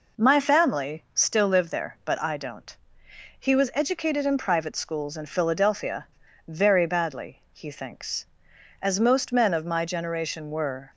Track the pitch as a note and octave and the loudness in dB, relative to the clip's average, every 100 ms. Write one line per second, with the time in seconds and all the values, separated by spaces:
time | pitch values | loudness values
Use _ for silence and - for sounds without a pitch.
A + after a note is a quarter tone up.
0 | _ - A#3 D4 C4+ D4+ E4 D3+ C3+ D#3 | _ 2 4 4 4 4 4 0 -4 -8
1 | _ - - A3 G3+ F#3 E3+ C3 C#2+ - | _ -4 0 2 4 4 2 -4 -6 -8
2 | - C#3+ D#3+ D3 C3+ G2+ - - _ - | -4 -2 -2 -6 -8 -12 -18 -20 _ -20
3 | - - - - - C4 C4+ - D4 F#4 | -20 -20 -20 -6 2 2 2 0 -2 -2
4 | D#4+ C#4+ C#4 C#4 - E3+ D#3 - - D#3 | -2 0 0 -2 0 0 0 -8 -6 -6
5 | D3 D#3 D3+ - E3 E3 G3+ G3+ C3 G2 | -6 -8 -4 0 0 4 2 2 -4 -6
6 | - _ _ _ - D#3+ G3+ F#3+ E3+ F3 | -10 _ _ _ -14 2 4 4 4 0
7 | E3 C3 F2+ - _ - D3+ - C3 - | -2 -4 -12 -14 _ -14 -12 -10 -12 -10
8 | - - - _ _ - - - G3 F#3 | -10 -10 -10 _ _ -20 -20 -6 -4 2
9 | A#3 C4 - A#3+ G#3+ E3 E3 E3+ E3+ F3 | 2 2 2 2 2 2 -2 -2 -2 -4
10 | E3+ E3 D#3+ E3 D3+ D#3 D3 C3 C#3 | -4 -4 -4 -8 -8 -4 -4 -4 -12